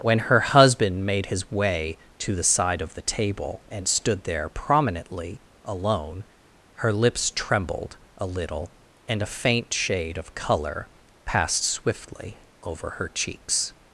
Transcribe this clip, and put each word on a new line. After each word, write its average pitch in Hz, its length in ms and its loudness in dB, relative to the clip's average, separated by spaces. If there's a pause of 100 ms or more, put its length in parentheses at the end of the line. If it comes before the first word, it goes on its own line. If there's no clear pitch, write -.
When 113 180 4
her 117 200 4
husband 113 640 6
made 101 220 0
his 92 260 -4
way 87 460 0 (220)
to - 140 -2
the 87 100 -2
side 90 360 2
of 82 140 -6
the - 80 -10
table 98 680 -2
and 98 180 -8
stood - 380 0
there 78 240 -2
prominently 90 920 0 (220)
alone, 92 600 -2 (500)
her 113 180 0
lips 113 380 2
trembled - 680 -2 (180)
a 101 100 -4
little, 80 460 -6 (340)
and 107 160 -2
a 95 40 0
faint - 480 0
shade 82 420 -2
of - 180 -10
color 76 540 -2 (380)
passed - 380 0
swiftly - 760 -4 (240)
over 82 280 -8
her - 180 -6
cheeks. - 680 -4 (200)